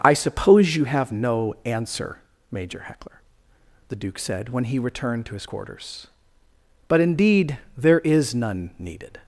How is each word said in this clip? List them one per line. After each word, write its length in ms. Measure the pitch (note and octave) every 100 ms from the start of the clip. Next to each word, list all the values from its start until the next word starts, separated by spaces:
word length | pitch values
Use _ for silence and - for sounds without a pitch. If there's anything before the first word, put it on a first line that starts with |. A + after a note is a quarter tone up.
"I 100 | C#3
suppose 600 | D3 - - - G#3 F#3
you 100 | D#3
have 260 | C3 C#3+ C3
no 420 | G#2+ B2 A2+ A2 -
answer, 540 | A#2+ A2+ A2+ - - - _ _ _
Major 280 | G2+ F2+ E2+ -
Heckler," 340 | - - - _ _ _ _ _ _ _
the 80 | G2
duke 220 | G2+ -
said, 300 | - F#2+ A2+
when 160 | B2
he 140 | A#2 C3
returned 460 | A#2+ - B2 A#2
to 100 | A2+
his 140 | G2+
quarters; 640 | - - G2 - - - - _ _ _ _ _ _ _ _
"but 120 | E3
indeed, 600 | E3+ D#3+ G#3 G3+ D#3+ C3+ - -
there 220 | D3+ E3
is 340 | D#3+ D#3 C3
none 380 | A#2+ A2+ F#2+ F2 -
needed." 400 | F2 E2+ - -